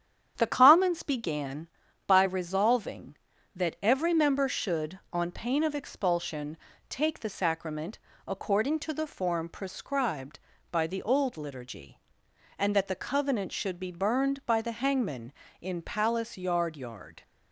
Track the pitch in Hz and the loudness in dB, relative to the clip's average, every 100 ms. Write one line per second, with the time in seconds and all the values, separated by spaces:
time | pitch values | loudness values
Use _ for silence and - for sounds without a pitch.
0 | _ _ _ - 226 - 262 339 370 330 | _ _ _ -2 -2 8 8 8 6 0
1 | - 262 226 147 139 139 165 _ _ _ | -2 -2 -2 -4 -4 -6 -10 _ _ _
2 | - 190 190 185 175 190 214 247 190 101 | 4 4 4 0 0 2 4 4 0 -10
3 | 131 - _ _ _ 170 175 - 202 262 | -14 -18 _ _ _ -4 -4 0 2 2
4 | 330 330 294 269 269 - - 160 156 185 | 2 4 4 2 0 -2 -2 -2 -2 -8
5 | _ 175 170 - 233 285 311 285 - - | _ -2 -2 -4 -2 0 0 -2 -8 -2
6 | 185 175 - 151 147 156 - - _ - | 0 0 -2 -6 -6 -10 -18 -20 _ -2
7 | 311 311 214 - 170 160 160 151 165 - | -2 -2 -8 -2 -2 -2 -6 -6 -6 -10
8 | _ - - 190 - 208 233 311 - 285 | _ -20 -8 -8 0 2 2 -2 -4 -6
9 | 311 - 180 170 165 - 190 - - 277 | -6 -2 -2 -2 -4 -8 -10 -10 -4 -2
10 | 240 147 135 - _ _ _ 170 160 185 | -2 -4 -10 -16 _ _ _ 0 0 -2
11 | - 277 269 160 147 131 123 95 71 - | 2 2 2 -2 -8 -8 -10 -12 -14 -20
12 | _ _ _ _ _ - 202 202 190 185 | _ _ _ _ _ -2 2 2 0 -6
13 | - 277 277 233 190 - 196 175 180 170 | 0 0 2 0 -2 -4 -4 -4 -8 -2
14 | 196 254 277 277 - 226 226 220 269 269 | 0 2 0 -2 0 0 0 -2 0 2
15 | 202 127 117 - - _ 185 175 - 214 | 0 -4 -8 -14 -20 _ -6 -6 -4 0
16 | 220 233 226 - 180 175 170 151 123 107 | 0 0 -4 -6 0 0 0 -4 -8 -8
17 | - - _ _ _ | -14 -18 _ _ _